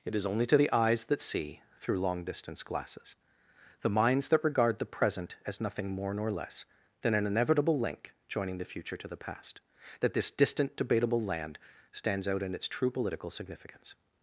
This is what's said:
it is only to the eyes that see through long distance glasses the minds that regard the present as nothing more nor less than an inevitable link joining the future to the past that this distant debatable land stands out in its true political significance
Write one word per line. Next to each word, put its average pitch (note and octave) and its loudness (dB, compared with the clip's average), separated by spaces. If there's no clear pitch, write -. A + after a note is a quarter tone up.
it - -4
is G2 0
only A2 0
to C#3+ 6
the C#3+ 6
eyes A#2 2
that - 0
see D2+ -2
through G2 0
long F2+ -2
distance E2+ -8
glasses - -8
the A2+ 2
minds A#2+ 4
that D#3+ 4
regard A#2+ 4
the A2 -2
present F#2+ -2
as - -4
nothing G2 -4
more G2 -2
nor G#2+ -2
less - -6
than A2+ 2
an G#2 2
inevitable C#3+ 4
link A2 -4
joining F#2+ -2
the F2+ -4
future F2 -8
to - -10
the F2 -8
past - -12
that A#2 2
this - 2
distant - 2
debatable A#2 2
land D#2+ -4
stands G2 -2
out G2 0
in F#2 -4
its - -6
true B2+ 0
political F2+ -4
significance - -12